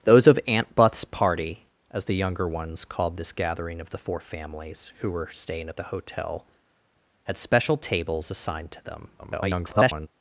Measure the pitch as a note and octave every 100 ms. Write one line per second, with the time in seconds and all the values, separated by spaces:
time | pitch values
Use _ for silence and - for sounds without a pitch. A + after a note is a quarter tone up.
0 | - B2 C#3 C#3 - A2+ - - A2 -
1 | - - G2 E2+ D#2+ F#2 _ _ _ G#2
2 | F#2 F#2+ F#2+ F2+ F2+ E2 D#2+ D#2+ - -
3 | E2+ E2+ E2 - E2+ F2 E2+ E2 E2 -
4 | - F2 - E2 D#2 D#2 D#2 D#2+ - -
5 | G#2+ E2+ D#2+ - - E2 E2 - - F#2+
6 | - - D#2+ D#2+ _ _ _ _ _ _
7 | _ _ - G2 - B2 - D3+ - F2+
8 | D#2+ D#2+ - - - D#2+ E2 - - D#2
9 | D#2 _ - - G2 F2+ E2+ - C3 G2+
10 | D#2 _